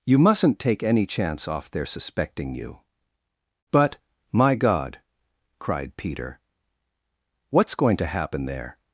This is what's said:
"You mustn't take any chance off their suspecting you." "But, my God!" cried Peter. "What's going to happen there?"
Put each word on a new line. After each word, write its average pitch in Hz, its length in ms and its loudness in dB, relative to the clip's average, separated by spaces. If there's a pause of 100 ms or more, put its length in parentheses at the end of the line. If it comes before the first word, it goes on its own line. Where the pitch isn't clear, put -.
"You 135 140 6
mustn't 185 400 4
take 113 240 -2
any 110 220 2
chance 82 420 -4
off 78 240 -8
their 76 140 -4
suspecting - 680 -8
you." 60 260 -12 (920)
"But, 143 260 2 (340)
my 131 240 4
God!" 98 440 0 (600)
cried 69 360 -6
Peter. 65 440 -10 (1120)
"What's 185 260 2
going 110 220 2
to 87 80 -2
happen 78 400 -4
there?" 64 340 -10 (140)